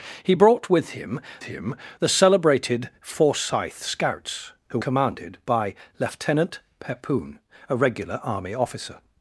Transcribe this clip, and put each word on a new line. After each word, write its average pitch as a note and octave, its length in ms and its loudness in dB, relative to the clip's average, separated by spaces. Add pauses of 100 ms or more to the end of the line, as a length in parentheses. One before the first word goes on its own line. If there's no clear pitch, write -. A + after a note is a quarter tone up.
(240)
He F#3 100 4
brought G#3 380 6
with E3+ 220 4
him - 300 -8 (240)
him G2 320 -8 (240)
the D#3+ 80 0
celebrated D3+ 800 4 (100)
Forsyth - 840 0
scouts, - 720 -6 (160)
who A#2+ 120 -4
commanded A2+ 680 -2
by A2 300 -2 (260)
Lieutenant D3+ 600 -2 (200)
Pepoon, F2+ 600 -6 (280)
a C3+ 80 0
regular G#2 480 -2
army G2 300 -6
officer. - 480 -6 (180)